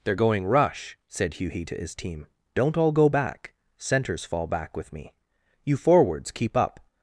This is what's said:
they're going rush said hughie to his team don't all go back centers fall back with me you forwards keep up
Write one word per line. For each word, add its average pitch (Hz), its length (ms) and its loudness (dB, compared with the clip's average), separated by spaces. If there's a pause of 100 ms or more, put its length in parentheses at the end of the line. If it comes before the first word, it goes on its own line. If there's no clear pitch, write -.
they're 101 120 0
going 101 340 0
rush 123 500 0 (120)
said 87 260 -4
hughie 85 320 -6
to - 100 -8
his - 200 -10
team 80 300 -12 (280)
don't 156 240 2
all 160 140 2
go 151 180 6
back - 460 -2 (240)
centers 127 460 -2
fall 85 220 -4
back 80 300 -6
with 78 160 -10
me 76 220 -14 (500)
you 143 120 2
forwards 127 560 4
keep - 240 -4
up - 240 0 (220)